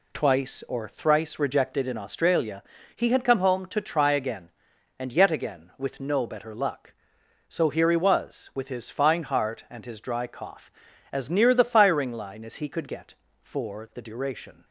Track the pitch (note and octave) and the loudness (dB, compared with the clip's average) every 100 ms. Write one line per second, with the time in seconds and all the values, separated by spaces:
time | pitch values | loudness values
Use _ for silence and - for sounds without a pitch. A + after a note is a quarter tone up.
0 | _ - D3 C3+ C3 - - B2 G#2+ - | _ 0 2 2 0 -6 -6 -8 -8 -2
1 | D#3 D3+ D#3+ - C#3+ C#3 B2+ C#3+ B2+ A2+ | 2 4 2 -2 0 2 0 -2 -2 -4
2 | G2+ - E3+ F3 A2 G2 _ - - - | -8 0 2 2 -2 -8 _ -20 -20 -4
3 | A#3+ B3 B3+ G#3+ F#3 F#3 F#3 - - D#3 | 0 2 4 4 4 2 -2 -6 -2 0
4 | C#3+ C#3+ B2+ G#2 F2 _ _ _ _ _ | 2 2 -2 -8 -12 _ _ _ _ _
5 | C3 B2+ F#3+ D3+ A#2 F2 E2+ - C3 - | -2 4 4 2 -4 -8 -18 -6 -6 -6
6 | C#3 C#3+ A#2 G#2+ G#2+ G#2+ C3 F#2 - _ | -2 -2 -2 -8 -10 -6 -6 -6 -20 _
7 | _ _ _ _ _ - D#3+ D3 E3 E3+ | _ _ _ _ _ 0 0 2 2 4
8 | F#3+ C#3 E2 - - C3+ C3 B2 - - | 4 2 0 -12 -8 -8 -6 -6 -6 2
9 | D3 E3+ C#3 C3 A2 A2+ - A#2+ B2 A2 | 2 2 0 0 0 -4 -12 -12 -10 -10
10 | - A#2+ B2 - G#2 - - _ - - | -6 -4 -6 -8 -12 -12 -20 _ -20 -20
11 | _ C#3 B2 F3+ A#3+ B3 B3 A3 G3+ D3+ | _ -6 -2 2 4 4 4 6 6 4
12 | C3 A#2 G2 G#2+ A2+ - D3 E3+ D3 A#2+ | -2 -4 -8 -10 -10 -6 -4 -4 -6 -10
13 | - - _ _ - C#3+ A2+ G#2 A2 - | -12 -20 _ _ -8 -6 -4 -8 -10 -12
14 | G#2+ A#2 C3+ A#2+ - - _ | -10 -6 -6 -6 -14 -20 _